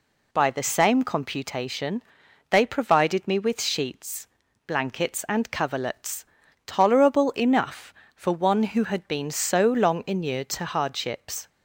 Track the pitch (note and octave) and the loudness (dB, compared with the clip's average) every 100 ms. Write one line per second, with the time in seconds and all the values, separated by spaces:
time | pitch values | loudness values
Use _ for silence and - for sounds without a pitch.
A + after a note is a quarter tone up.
0 | _ _ _ D#3+ C#3 C#3+ - - F3 B3+ | _ _ _ 2 2 0 -4 2 4 4
1 | B3+ D#3+ C#3 C#3 C3+ B2+ B2+ - C#3+ G#3+ | 0 -4 -4 -8 -6 -8 -6 -6 -4 -6
2 | _ _ _ _ _ F#3+ A#3+ - A#3+ D#3 | _ _ _ _ _ 2 2 -2 2 4
3 | D#3 F#3+ - G3 A3 A3+ - - C3 - | 4 0 -2 -2 -2 -2 -4 -2 -4 -6
4 | - - - _ _ _ - D3 C3 - | -12 -12 -14 _ _ _ -4 -2 -2 -4
5 | E3 - - G#3+ A3+ - D3 C3 B2+ - | -4 -4 -4 -4 -4 -4 -4 -2 -6 -8
6 | - - - _ _ _ - - G3 B3 | -12 -12 -14 _ _ _ -6 2 4 6
7 | C#4 C#4+ C#4 - A#3+ B3+ - - - - | 6 4 0 2 2 2 0 -10 -20 -20
8 | - _ - E3+ F#3 G3+ A3 A3+ G#3 G3 | -20 _ -4 0 2 2 0 0 -2 -4
9 | _ D3 D3 - - F3+ G#3+ B3 F#3 E3 | _ -6 -4 -4 0 4 4 4 2 0
10 | - F#3+ D#3 C3 C#3 - E3+ E3 C#3 - | -4 -4 -2 -4 -6 -8 -4 -2 -2 -4
11 | B2 B2 - - - _ | -8 -8 -10 -12 -12 _